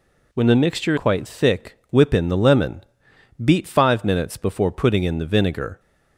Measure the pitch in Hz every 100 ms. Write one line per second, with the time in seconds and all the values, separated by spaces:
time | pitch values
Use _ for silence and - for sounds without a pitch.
0 | _ _ _ - 117 120 160 - - 147
1 | 117 98 71 - 135 90 - _ _ 123
2 | 147 110 85 92 120 139 69 62 _ _
3 | _ _ _ - 120 180 - - 135 117
4 | 101 90 76 - 98 - 95 - 127 104
5 | 90 82 80 104 92 80 60 - _ _
6 | _